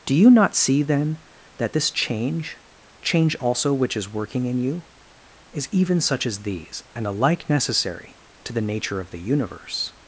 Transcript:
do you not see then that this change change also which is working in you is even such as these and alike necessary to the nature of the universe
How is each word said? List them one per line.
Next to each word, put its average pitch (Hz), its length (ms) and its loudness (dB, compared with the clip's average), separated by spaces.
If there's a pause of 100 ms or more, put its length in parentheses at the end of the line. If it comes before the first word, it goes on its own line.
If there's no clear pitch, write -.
do 135 100 0
you 202 160 10
not 220 240 6
see 135 280 2
then 151 360 0 (380)
that 113 180 -2
this - 180 0
change 135 680 -4 (420)
change 160 360 2
also 127 360 0
which 131 220 0
is 101 180 -4
working 107 320 -4
in 123 140 -2
you 143 240 -2 (720)
is 143 180 -8
even 180 300 2
such - 260 -2
as 101 160 -6
these 92 400 -8 (120)
and 110 120 -4
alike 117 420 0
necessary - 680 -2 (260)
to - 100 -12
the 117 80 -2
nature 107 380 -4
of 90 120 -8
the 85 100 -10
universe - 720 -4 (140)